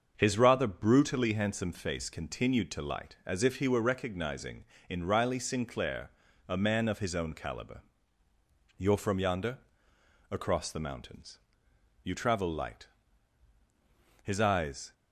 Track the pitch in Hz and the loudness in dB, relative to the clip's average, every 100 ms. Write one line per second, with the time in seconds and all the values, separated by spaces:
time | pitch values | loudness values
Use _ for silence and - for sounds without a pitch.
0 | _ - 107 98 123 131 123 90 107 131 | _ 0 2 6 6 6 2 0 6 6
1 | 143 127 117 107 104 - 90 - 90 65 | 6 0 0 0 -2 -2 -6 -4 -6 -6
2 | - - 80 - 127 127 95 - 73 52 | -8 -8 -10 -2 2 2 0 -6 -6 -6
3 | - - - 92 127 127 139 123 117 127 | -8 -16 -8 0 0 0 0 2 2 -2
4 | 127 92 76 67 64 57 - - - 90 | -6 -4 -4 -4 -10 -14 -20 -20 -8 -6
5 | 87 107 123 127 - 127 117 - 85 62 | 2 2 2 -2 -4 -4 -4 -4 -4 -4
6 | 64 _ _ _ - 92 104 110 113 101 | -10 _ _ _ -6 0 2 2 0 -2
7 | 95 90 82 76 73 60 55 - _ _ | -2 -2 -4 -6 -8 -8 -12 -18 _ _
8 | _ _ _ _ _ _ _ _ 95 101 | _ _ _ _ _ _ _ _ 2 4
9 | 110 95 95 90 110 135 _ _ _ _ | 2 2 2 0 -2 -6 _ _ _ _
10 | _ _ _ 98 - 85 - 82 76 65 | _ _ _ -6 0 0 0 -6 -6 -8
11 | - - - - _ _ _ _ _ _ | -14 -20 -20 -20 _ _ _ _ _ _
12 | 92 87 123 110 90 78 62 - - _ | -8 -2 0 0 0 -2 -6 -10 -20 _
13 | _ _ _ _ _ _ _ _ _ _ | _ _ _ _ _ _ _ _ _ _
14 | _ _ - 98 107 95 76 67 - _ | _ _ -6 0 2 2 0 -6 -16 _
15 | _ | _